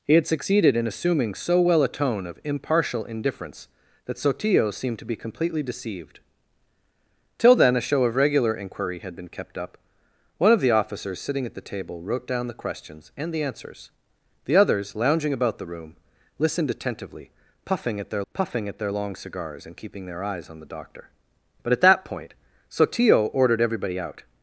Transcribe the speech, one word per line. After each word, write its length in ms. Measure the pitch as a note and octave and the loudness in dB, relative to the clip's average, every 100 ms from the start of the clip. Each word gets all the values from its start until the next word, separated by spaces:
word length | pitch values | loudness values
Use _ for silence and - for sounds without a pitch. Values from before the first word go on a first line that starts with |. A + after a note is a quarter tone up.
He 100 | - | 4
had 140 | D#3+ - | 4 4
succeeded 480 | C3+ - G3+ E3 | -4 2 4 4
in 120 | A#2 A#2 | 4 -2
assuming 480 | - F3 E3 A2+ | -2 0 2 0
so 260 | F#2+ - F3 | -4 0 2
well 220 | F3 E3 | 4 4
a 40 | C3 | 2
tone 380 | - C#3 G#2+ | 0 -2 -2
of 140 | F2 E2 | -6 -8
impartial 600 | D3+ C#3+ - D#3+ - A#2 | -6 -6 0 0 0 -6
indifference, 640 | A2 A2 B2+ - D#2+ - - _ _ _ | -6 -2 -4 -4 -12 -12 -20 _ _ _
that 120 | - B2 | -10 -2
Sotillo 540 | C#3+ C#3 G#3+ F3 G#2+ | 0 0 2 4 2
seemed 260 | - C3 A2+ | -2 -6 -6
to 80 | |
be 100 | A2+ | -6
completely 460 | A#2+ C#3 - E3+ D#3+ | -6 -6 -4 -4 -2
deceived. 600 | C3 A#2 A#2 F#2+ D#2 - _ _ _ _ _ _ _ _ _ _ _ _ | -6 -8 -8 -8 -12 -20 _ _ _ _ _ _ _ _ _ _ _ _
Till 180 | A#3 | 6
then 200 | A#3+ C3 | 8 6
a 60 | B2 | 4
show 220 | - C#3 | 0 2
of 120 | B2 | 2
regular 380 | A#2+ D3 C#3+ A#2 | 2 2 2 2
inquiry 460 | - F#2+ - F#2+ F2+ | -2 -8 -6 -6 -4
had 160 | G2 | -8
been 140 | E2+ F2+ | -10 -10
kept 300 | - F2+ F#2 | -10 -10 -10
up; 180 | F2+ - _ _ _ _ _ _ | -10 -12 _ _ _ _ _ _
one 120 | F#3+ | 4
of 80 | A3+ | 4
the 120 | C3 | 4
officers 500 | A2 G#2 G2+ G2+ F2+ | 4 2 -6 -6 -6
sitting 240 | - C#3 | -4 -4
at 80 | B2 | -4
the 80 | - | -8
table 400 | - G2+ F2+ E2+ | -8 -8 -6 -8
wrote 240 | F2+ B2 | -4 -4
down 220 | - B2+ B2 | -2 -4 -4
the 120 | A2+ | -6
questions 520 | F#2+ E2 - D#2 - | -6 -6 -12 -18 -16
and 160 | - E3 | -10 -6
the 120 | D#3+ | -2
answers, 480 | C#3+ - - - - _ _ _ _ _ | -4 -6 -16 -18 -20 _ _ _ _ _
the 100 | - | 2
others, 400 | E3 F3 G#2 G2 | 4 4 0 -2
lounging 380 | G#2+ B2 D#3+ D3 | -2 0 0 -2
about 260 | C3 A#2+ - | 0 -2 -2
the 80 | F2 | -8
room, 300 | E2+ D#2+ - _ _ _ - | -8 -10 -18 _ _ _ -2
listened 320 | D#3 - C#3+ | -2 0 -2
attentively, 600 | A2+ C3 A2+ F#2 D#2 C#2 _ _ _ | -2 -6 -6 -10 -14 -16 _ _ _
puffing 360 | - F#3 - G#2 | -6 -2 -2 -4
at 100 | G2 | -4
their 140 | G#2 G2 | -4 -4
puffing 360 | - F#3 A#2+ G#2 | -2 -2 -2 -6
at 100 | - | -4
their 140 | G2+ | -4
long 240 | G2+ G2+ | -2 -4
cigars 500 | F#2 F#2+ F#2 D#2+ D2 | -8 -10 -8 -8 -10
and 140 | D#2+ E2+ | -14 -14
keeping 260 | A2 G2+ | -12 -10
their 180 | F#2 F2 | -10 -6
eyes 280 | G2+ F#2 D#2 | -4 -6 -10
on 100 | D#2+ | -16
the 60 | D#2 | -12
doctor. 420 | D#2+ D2 - - _ _ _ _ _ | -12 -12 -18 -20 _ _ _ _ _
But 100 | A#2+ | 0
at 80 | B2 | 6
that 240 | F#3 F#3+ | 6 6
point 300 | - F2 D#2 - _ _ _ | 0 -10 -10 -20 _ _ _
Sotillo 560 | - D#3 - A#3+ C3 G#2+ | 0 2 4 6 6 4
ordered 300 | C3+ B2+ A2 | 2 4 4
everybody 360 | A#2 A2 F#2+ F2+ | 2 0 -2 -4
out. 260 | E2 - _ _ | -6 -10 _ _